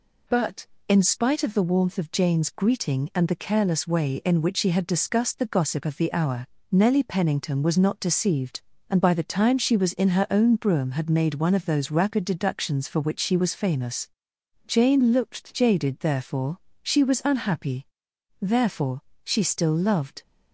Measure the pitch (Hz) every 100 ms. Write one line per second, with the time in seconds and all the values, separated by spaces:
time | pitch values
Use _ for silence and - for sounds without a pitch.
0 | _ _ _ 247 226 - - - - 196
1 | 185 - 240 294 247 208 170 180 180 -
2 | 156 - 180 165 151 - 202 254 - 135
3 | 143 185 170 180 - 214 196 160 - 170
4 | 143 135 - 170 165 190 196 170 175 175
5 | - 233 240 - 226 196 156 147 151 143
6 | 165 175 151 123 127 - _ 185 220 277
7 | 254 190 170 143 - 139 156 165 190 -
8 | 180 - 214 143 127 - - - _ 180
9 | 180 170 156 190 220 262 - 220 185 -
10 | 190 180 196 202 233 226 214 160 131 135
11 | 160 160 160 139 165 196 170 151 139 151
12 | 202 214 180 180 202 - - 139 135 160
13 | 147 - - 180 180 - 196 139 123 -
14 | - _ _ _ _ _ - 233 254 277
15 | 247 247 226 - - - 247 180 139 135
16 | 160 135 - 135 131 175 - - - 294
17 | 262 269 285 262 214 165 143 127 - _
18 | _ _ _ _ 190 240 226 - 135 127
19 | _ - - - 185 - 165 160 196 190
20 | 139 - _ _ _